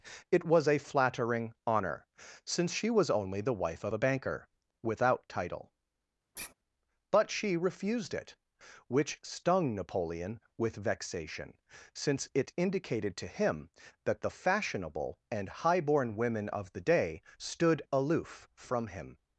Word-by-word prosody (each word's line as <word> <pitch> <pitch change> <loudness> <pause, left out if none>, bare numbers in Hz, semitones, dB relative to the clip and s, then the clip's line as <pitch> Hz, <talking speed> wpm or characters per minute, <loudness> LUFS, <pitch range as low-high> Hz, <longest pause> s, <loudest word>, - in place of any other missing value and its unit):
It 180 -1 +6
was 165 -2 +6
a 150 -1 +6
flattering 120 -5 +1
honor, 105 -5 +1 0.4
since 175 -1 0
she 215 - +1
was 205 -8 +5
only 100 -1 0
the 115 +6 +1
wife 85 -5 -3
of 105 - -2
a 110 - -1
banker, 130 +4 0 0.4
without - - +2
title; - - -6 1.4
but 320 - +6
she 200 -5 +1
refused 190 - -1
it, - - -7 0.5
which 145 +4 +1
stung 175 - +2
Napoleon 90 +3 -4 0.2
with 115 -1 -1
vexation, 100 - -5 0.4
since 140 -2 0
it 135 -2 +1
indicated 150 - -1
to - - -7
him 75 -3 -1 0.3
that - - 0
the - - -2
fashionable - - -1
and 100 -2 -4
high 170 - +3
born 145 - +2
women 110 -3 -1
of 100 -2 -6
the 100 - -8
day - - +3 0.2
stood 165 -3 +2
aloof 140 +4 0
from 120 -3 -3
him. 75 -11 -12
130 Hz, 135 wpm, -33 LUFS, 105-165 Hz, 1.4 s, It